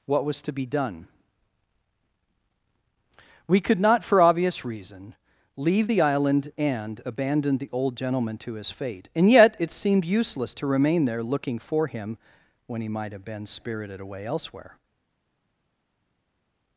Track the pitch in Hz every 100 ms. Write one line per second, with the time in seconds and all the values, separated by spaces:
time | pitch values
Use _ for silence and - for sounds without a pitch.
0 | - 139 143 143 - 135 127 143 127 82
1 | 85 _ _ _ _ _ _ _ _ _
2 | _ _ _ _ _ _ _ _ _ _
3 | _ - - _ - 190 - 190 214 240
4 | - 196 170 170 180 - 127 110 92 95
5 | 101 - _ _ _ - 147 196 214 214
6 | 151 143 143 143 139 - 147 120 107 107
7 | 127 110 135 147 143 135 131 127 135 120
8 | 131 131 113 107 - 110 104 - 135 95
9 | - 165 190 254 190 - 165 - 208 196
10 | 165 208 233 139 117 - 143 135 143 170
11 | 131 117 113 139 - 117 - 156 156 120
12 | 104 113 _ _ _ _ - 113 110 107
13 | 107 101 101 107 104 - 123 110 104 95
14 | 98 98 104 151 - 90 82 - _ _
15 | _ _ _ _ _ _ _ _ _ _
16 | _ _ _ _ _ _ _